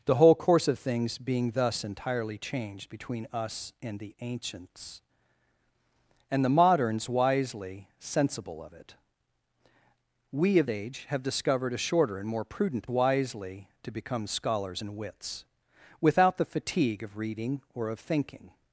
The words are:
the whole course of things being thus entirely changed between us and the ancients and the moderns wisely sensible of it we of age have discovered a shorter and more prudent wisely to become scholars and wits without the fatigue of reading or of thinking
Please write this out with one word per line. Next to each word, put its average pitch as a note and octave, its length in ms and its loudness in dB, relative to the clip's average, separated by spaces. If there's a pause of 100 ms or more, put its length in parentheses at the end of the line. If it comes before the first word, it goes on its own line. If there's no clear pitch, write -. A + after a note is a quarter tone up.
the C3+ 100 4
whole D#3+ 200 10
course E3 320 4
of C3 120 0
things A#2 400 -2
being B2 320 0
thus A#2+ 320 0
entirely A2 560 -4
changed G#2 500 -8
between A2+ 420 -8
us A2+ 400 -6 (120)
and G#2+ 160 -8
the G#2 200 -14
ancients - 800 -12 (1300)
and C3+ 120 2
the B2+ 60 4
moderns C#3+ 580 4
wisely A#2+ 800 -2 (100)
sensible F#2+ 640 -2
of D#2 100 -16
it - 220 -20 (1400)
we F3+ 260 4
of C#3+ 120 6
age A2 400 -8
have C#3 140 -2
discovered B2+ 500 0
a A#2+ 60 -4
shorter B2+ 400 2
and G2+ 100 -6
more A2+ 160 -4
prudent C#3 460 -4
wisely B2 840 -2 (140)
to B2 80 -10
become A2 360 -6
scholars G2+ 560 -4
and G#2 160 -10
wits - 480 -12 (560)
without F3+ 360 6
the E3+ 80 0
fatigue B2 560 -2
of G#2 160 -12
reading A2 440 -4 (120)
or A2+ 160 -4
of A2 100 -8
thinking C#3 520 -4 (220)